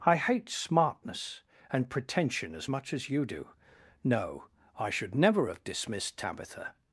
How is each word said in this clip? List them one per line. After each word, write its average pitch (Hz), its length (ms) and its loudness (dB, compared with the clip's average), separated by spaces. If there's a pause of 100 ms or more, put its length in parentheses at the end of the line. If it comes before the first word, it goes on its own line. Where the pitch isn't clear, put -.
I 170 120 8
hate 233 340 0
smartness - 920 0 (260)
and 131 200 0
pretension 127 640 -2
as 80 140 -6
much 135 260 -4
as 135 160 -6
you 143 160 0
do. 80 240 -8 (540)
No, 95 420 0 (320)
I 107 120 -2
should 101 240 -6
never 175 360 4
have 90 140 -8
dismissed - 540 -6
Tabitha. - 580 -8 (180)